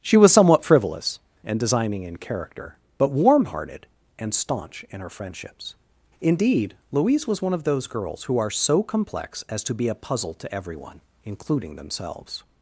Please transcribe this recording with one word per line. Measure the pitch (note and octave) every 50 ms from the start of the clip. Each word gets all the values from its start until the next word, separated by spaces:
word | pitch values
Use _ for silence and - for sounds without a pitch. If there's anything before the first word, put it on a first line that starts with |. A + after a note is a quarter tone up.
She | _ - A3+
was | G#3+ G#3 F#3+
somewhat | - A3 G3 F3 E3 - -
frivolous | - E3 C3+ G2 E2 D#2+ - - - - - _ _ _ _ -
and | - A2 A2
designing | A#2 G#2+ B2 A#2 A2+ G#2+ G#2 G2 F#2
in | F2 E2+
character, | - - - A#2+ F#2 - - - - - - - _ _ _ _
but | _ C#3 C#3
warm | C#3 C3+ E3+ B3 D4 D4 G3+
hearted | A#2+ - D2+ D#2 - - - - _ _ _ _ _ _
and | - A2 G#2+ G#2+
staunch | - - - C#3 G#2+ E2+ E2 - - - _
in | - F#2+
her | F#2+ F2+
friendships. | - - G2+ F#2+ F#2 - - - _ _ - - - _ _ _ _ _ _ _ _ _
Indeed, | - E3 E3+ D#3+ G3+ B3 B3 C3+ G#2 F#2 - _ _ _
Louise | - C#3+ D#3 A#3 C#4 D4+ -
was | - G#3 -
one | F#3+ F#3 F#3
of | E3+ D3
those | D#3 C#3+ C3+ B2
girls | - - A2+ G2 D#2+ D#2 - -
who | - B2+
are | A#2+ G#2+ G#2+
so | - - - - D3 F3+ A3
complex | - - A3 G3+ - - F2 - - - - - -
as | A2 G#2+ -
to | - A2+
be | G#2+ A#2+
a | A#2 G#2+
puzzle | - - - C3+ A2+ - E2 -
to | _ - - G2+
everyone, | G2 F2+ F2 E2 D2 C2+ C#2 - - _ _ _ _ _
including | A2 G2+ - - - D3+ C3+ F2+ D#2 D2+
themselves. | D2 D2 D#2+ - - F#2 E2 - - - - - - - _ _ _